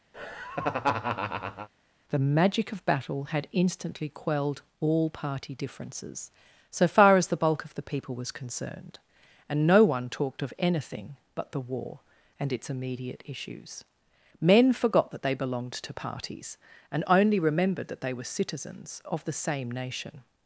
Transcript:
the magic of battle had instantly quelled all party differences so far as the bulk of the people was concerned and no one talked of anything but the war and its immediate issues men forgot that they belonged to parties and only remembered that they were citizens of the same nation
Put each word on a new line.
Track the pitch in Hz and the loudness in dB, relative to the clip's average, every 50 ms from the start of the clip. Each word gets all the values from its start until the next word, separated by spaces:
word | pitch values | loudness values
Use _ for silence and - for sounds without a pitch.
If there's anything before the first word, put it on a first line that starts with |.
| _ _ _ - - - - - - - - - - - - 131 - 143 117 113 113 120 - - 101 107 90 98 95 98 104 98 104 - _ _ _ _ _ _ _ _ | _ _ _ -16 -14 -14 -14 -14 -14 -8 -6 -4 -4 -2 -4 0 0 0 0 0 -2 -4 -4 -4 -4 -6 -6 -8 -8 -10 -10 -12 -14 -16 _ _ _ _ _ _ _ _
the | - 139 | 0 0
magic | 139 139 147 156 175 202 - - 208 - | 2 4 4 4 4 4 2 0 -4 -4
of | 214 185 _ | -8 -4 _
battle | - 151 135 - - 147 139 139 | 0 0 0 -2 -6 -6 -6 -6
had | - - 147 143 - | -4 -4 -4 -4 -2
instantly | - 180 180 185 - _ - 165 135 - 156 | 2 2 2 2 0 _ -10 -10 -8 -8 -10
quelled | 147 _ - - 165 151 143 139 147 139 - _ _ _ _ | -10 _ -6 -4 -2 -2 0 0 -2 -4 -6 _ _ _ _
all | 156 156 160 160 160 156 | 0 2 2 2 2 0
party | - - - 143 139 131 - - 135 | -2 -6 -6 -6 -6 -6 -8 -10 -8
differences | - 139 127 - - - 123 - - - - - - - - _ _ _ _ _ _ _ _ | -8 -8 -10 -8 -12 -14 -12 -12 -12 -12 -12 -12 -14 -14 -16 _ _ _ _ _ _ _ _
so | - - 185 | 2 2 2
far | 165 - - 202 196 196 | 6 8 10 10 10 10
as | 185 170 | 8 6
the | - 175 | 2 0
bulk | 156 165 160 156 - - | 0 2 0 0 0 -4
of | 156 - | -10 -12
the | - - | -12 -8
people | - - 139 - - 127 | -6 -6 -6 -6 -6 -8
was | 120 123 - | -8 -8 -10
concerned | - - 131 120 - - 127 - - - - - - - _ _ _ _ _ _ _ _ _ - | -10 -10 -10 -10 -8 -8 -8 -8 -10 -12 -14 -18 -20 -20 _ _ _ _ _ _ _ _ _ -4
and | 143 147 151 | 0 2 6
no | 160 185 208 220 | 8 8 8 8
one | 175 135 123 123 120 | 8 4 0 -2 -6
talked | - - 147 135 - - | -2 -2 -2 -2 -2 -6
of | 147 120 - | -6 -6 -4
anything | - 165 180 180 156 - - - 113 95 120 139 _ _ _ _ | 0 0 2 2 0 -2 -6 -10 -10 -10 -12 -14 _ _ _ _
but | - - _ | -8 -8 _
the | - 143 | -6 -8
war | 127 120 131 120 - - - - _ _ _ _ _ _ _ _ | -6 -4 -6 -6 -6 -8 -12 -14 _ _ _ _ _ _ _ _
and | 143 135 131 | -4 -4 -4
its | 117 - - | -4 -4 -6
immediate | 139 127 131 131 127 120 127 123 - - - | -6 -6 -4 -6 -6 -4 -6 -8 -8 -10 -12
issues | - 131 - - - 113 - - - - - - _ _ _ _ _ _ _ _ _ _ - | -12 -12 -10 -10 -12 -12 -12 -14 -16 -18 -18 -18 _ _ _ _ _ _ _ _ _ _ 2
men | 156 170 196 226 254 262 | 6 8 8 8 8 6
forgot | 240 - - 226 - 175 - - | 4 2 0 4 4 4 2 2
that | - 117 - | -8 -6 -4
they | 139 135 | -4 -2
belonged | 135 139 131 123 120 123 123 - | -2 -2 -4 -4 -4 -6 -8 -10
to | - - - 131 | -10 -12 -12 -12
parties | - - 123 - - - - - - - - - _ _ - - - _ _ | -8 -8 -8 -8 -8 -10 -12 -12 -14 -14 -16 -16 _ _ -20 -20 -20 _ _
and | - 151 - | -4 -4 2
only | - 180 185 208 214 214 190 | 6 6 6 8 6 4 4
remembered | 160 156 147 165 185 196 185 - - - | 2 2 2 4 2 2 0 -2 -4 -8
that | - - | -8 -6
they | - 131 127 | -4 -4 -4
were | 120 120 | -4 -8
citizens | - - - - - - - - - - - - - - - _ | -8 -4 -4 -4 -4 -4 -10 -10 -12 -14 -14 -14 -16 -16 -16 _
of | - - 156 - | -6 -6 -4 -4
the | - 143 | -6 -6
same | - - 170 147 139 127 120 | -4 -4 -4 -2 -2 -4 -6
nation | 120 127 127 127 - - - - - 143 - _ _ _ _ | -6 -6 -6 -6 -8 -8 -10 -12 -14 -16 -20 _ _ _ _